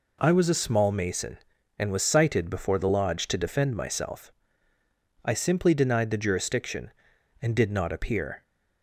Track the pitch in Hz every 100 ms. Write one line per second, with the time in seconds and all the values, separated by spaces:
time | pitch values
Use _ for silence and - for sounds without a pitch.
0 | _ _ 143 180 170 165 - 107 104 101
1 | 90 - - - _ _ _ - 104 95
2 | - 151 160 98 85 90 - 98 95 101
3 | 98 85 - 92 85 - 139 104 64 -
4 | - - - _ _ _ _ _ _ _
5 | _ _ - 120 - 180 185 151 127 117
6 | 110 107 107 92 - 123 - - 113 _
7 | _ _ _ _ 117 113 104 101 82 80
8 | - 104 71 - _ _ _ _